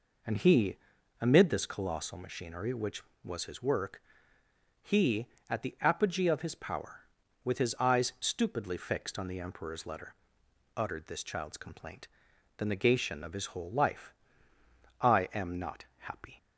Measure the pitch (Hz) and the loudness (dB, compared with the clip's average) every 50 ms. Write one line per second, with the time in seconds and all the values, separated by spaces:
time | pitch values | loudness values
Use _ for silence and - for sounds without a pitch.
0 | _ _ _ _ _ 113 110 101 - 180 175 123 104 92 - _ _ _ _ _ | _ _ _ _ _ -4 -4 4 6 6 8 8 6 2 -2 _ _ _ _ _
1 | _ _ _ _ 117 123 131 170 190 156 113 95 - - - - 98 92 80 80 | _ _ _ _ 2 8 8 8 8 8 4 -2 -2 -6 -6 -4 -4 -2 -2 -4
2 | - - - 90 87 87 - - 90 82 82 87 98 120 131 117 107 104 - - | -6 -8 -10 -12 -12 -12 -12 -12 -12 -10 -8 -6 -4 -4 -2 -2 -4 -4 -4 -6
3 | - _ _ _ - 101 87 85 - - 76 - - 131 139 101 95 - - - | -16 _ _ _ -8 -8 -6 -6 -6 -8 -10 -4 0 0 0 0 -2 -4 -8 -18
4 | _ _ - _ _ _ _ _ _ _ _ _ _ _ _ _ _ - 202 208 | _ _ -20 _ _ _ _ _ _ _ _ _ _ _ _ _ _ 2 4 4
5 | 196 135 107 104 123 _ _ _ _ - 113 107 - - - _ - 151 170 - | 4 4 2 0 -4 _ _ _ _ -6 -6 -4 -4 -8 -6 _ 0 0 2 2
6 | 214 190 165 185 185 175 156 147 - 160 - _ - - 87 76 - - - - | 0 0 2 0 2 2 2 0 -2 -8 -8 _ -8 -6 -6 -6 -6 -10 -16 -20
7 | _ _ _ _ _ _ _ _ _ 127 123 - 131 117 - - 127 127 127 123 | _ _ _ _ _ _ _ _ _ -2 0 0 0 -2 0 0 2 4 4 4
8 | 127 - - _ - - - - 233 - - 117 101 92 90 - - - 101 - | 2 0 -4 _ -6 -6 0 0 0 0 0 -6 -4 -4 -6 -6 -2 -4 -4 -4
9 | - - - - 95 92 92 92 87 90 87 - 82 80 80 80 - 87 78 78 | -4 -8 -8 -6 -6 -4 -4 -6 -6 -8 -8 -8 -8 -8 -8 -8 -8 -8 -10 -10
10 | - - - _ _ _ _ _ _ _ _ _ _ _ _ - 110 - 87 80 | -12 -16 -18 _ _ _ _ _ _ _ _ _ _ _ _ -6 -4 -4 -4 -10
11 | 80 - 85 - - - - 87 76 76 - - - 85 87 - - 80 - - | -8 -10 -10 -10 -8 -8 -8 -8 -8 -8 -12 -14 -14 -14 -14 -12 -14 -14 -14 -14
12 | - _ _ _ _ _ _ _ _ _ _ - 107 104 101 95 - 120 127 127 | -20 _ _ _ _ _ _ _ _ _ _ -4 -2 -2 -2 4 4 4 4 4
13 | - - - 73 78 80 85 101 95 - - 92 85 87 104 135 147 107 - - | 0 -6 -6 -8 -10 -8 -6 -6 -8 -6 -6 -8 -8 -4 0 2 2 2 0 -6
14 | - - _ _ _ _ _ _ _ _ _ _ _ _ _ _ - _ _ _ | -18 -20 _ _ _ _ _ _ _ _ _ _ _ _ _ _ -20 _ _ _
15 | - 123 113 98 92 - - 107 95 87 90 90 87 78 - - - _ _ _ | 6 6 6 6 4 0 -2 -4 -4 -2 -4 -4 -6 -6 -8 -10 -18 _ _ _
16 | - - - - - - - _ _ _ _ | -12 -12 -12 -12 -14 -20 -20 _ _ _ _